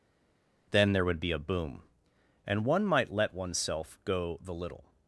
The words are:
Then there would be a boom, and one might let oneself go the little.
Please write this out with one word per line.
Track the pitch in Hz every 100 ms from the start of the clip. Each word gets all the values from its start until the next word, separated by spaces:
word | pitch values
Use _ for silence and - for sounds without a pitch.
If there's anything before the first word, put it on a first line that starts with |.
| _ _ _ _ _ _ _
Then | 104 101
there | 98
would | 90 82
be | 87
a | 80
boom, | 76 90 78 52 - _ _ _ _ _
and | - 101
one | 113 175
might | 208 147 117
let | 101 107
oneself | 87 90 82 - 80 80 -
go | - 92 85 82
the | 87
little. | 85 87 - - _